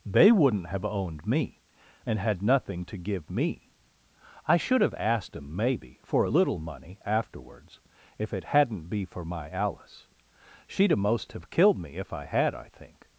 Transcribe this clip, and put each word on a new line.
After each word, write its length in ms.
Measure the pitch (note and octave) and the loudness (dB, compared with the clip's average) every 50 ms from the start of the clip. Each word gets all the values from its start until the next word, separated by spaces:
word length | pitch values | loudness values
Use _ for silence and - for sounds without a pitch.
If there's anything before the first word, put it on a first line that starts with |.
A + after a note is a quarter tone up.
| _ | _
They 260 | G#2 F#2 A2+ C#3+ A3 | 2 6 8 8 8
wouldn't 360 | A#3+ G3+ D3+ C3 G#2+ G2 E2+ | 8 8 6 4 4 2 -2
have 160 | E2 F#2+ F#2+ F#2 | -4 -6 -4 -4
owned 440 | G2+ G#2 G2+ F#2+ E2+ D#2+ D2 D#2 | -2 -2 -2 -2 -4 -6 -4 -2
me, 340 | G2+ B2 D#3+ C3 - - _ _ _ _ _ - - _ _ _ | 0 0 0 0 -4 -8 _ _ _ _ _ -20 -20 _ _ _
and 120 | A#2+ A2 | -4 -2
had 240 | G2+ F#2+ A2 G#2 F2 | 0 0 -2 -2 0
nothing 440 | G2+ A2 C3 C3+ - - F2 F2 F2+ | 2 2 2 2 2 -4 -6 -6 -6
to 120 | - - | -6 -8
give 320 | F#2 E2+ G2+ G2+ F2+ D#2+ - | -8 -4 -4 -4 -4 -4 -4
me. 400 | F2+ G#2+ D3+ F3 - - _ _ _ _ _ _ _ _ _ _ _ _ - - - - _ | -2 -2 -2 -2 -4 -8 _ _ _ _ _ _ _ _ _ _ _ _ -20 -20 -20 -10 _
I 100 | - E3 | 2 2
should 240 | E3 - - B3+ B3+ | 2 2 2 2 2
have 140 | G3 B2 - | 2 2 0
asked 400 | - F2+ G#2+ A#2 A2 - - - | -2 0 0 0 0 -2 -8 -12
'em, 200 | D#2+ C#2+ C#2 D#2 | -10 -10 -6 -4
maybe, 460 | F#2 A2 C3 C3 - B1+ B1+ C2 _ _ | 0 0 0 0 -2 -6 -14 -20 _ _
for 220 | - - C3 G#2 | -2 2 2 2
a 60 | |
little 320 | F#2 G#2+ E3 F#3+ D3 G#2+ E2+ | 4 2 2 2 2 0 -4
money, 400 | D#2+ D#2+ D2 C2+ C2 D#2+ G2 _ - | -6 -8 -10 -10 -12 -16 -16 _ -4
afterwards, 760 | G#2 G#2 A2+ A2+ _ - C#2+ B1+ B1+ B1 A#1+ D#2 - - _ _ _ _ _ - _ _ - | -2 0 0 -2 _ -12 -14 -14 -14 -18 -20 -20 -20 -20 _ _ _ _ _ -20 _ _ -6
if 140 | G#2+ - - | -6 -4 -4
it 100 | F#2+ - | -6 -4
hadn't 460 | - - D3 C#3+ A#2 A2+ F2 D#2 F2 | 2 2 2 2 2 -2 -8 -6 -4
be 160 | G#2+ G#2 F#2+ | -4 -4 -4
for 180 | - - F2+ E2 | -4 -8 -8 -6
my 260 | E2 F2 E2 D2 D2+ | -6 -6 -6 -6 -6
Alice; 580 | F2+ F#2 G#2 G2+ - - - - - - - _ _ _ _ _ _ _ - - - - _ | -4 -2 -2 -2 -4 -6 -18 -20 -20 -20 -20 _ _ _ _ _ _ _ -20 -20 -20 -20 _
she'd 240 | - - - G3 G3 | -10 0 0 2 2
a'most 420 | D#3 G2+ G2 G#2 A#2 A2+ - - - | 4 2 2 2 0 0 -4 -10 -14
have 160 | F2+ - _ | -14 -14 _
killed 300 | - - F3+ G#3 - G2 | 2 4 4 4 4 0
me, 180 | E2 D2 C#2+ | -6 -8 -8
if 160 | F2 G2 - - | -8 -8 -6 -6
I 120 | D2+ C#2 | -8 -6
had, 280 | C#2 - A#2+ D3+ C#3+ E2 | -2 -2 0 0 0 -2
I 160 | A#1 - - | -6 -14 -16
think. 380 | _ - - B1 - _ - _ _ | _ -20 -20 -20 -20 _ -20 _ _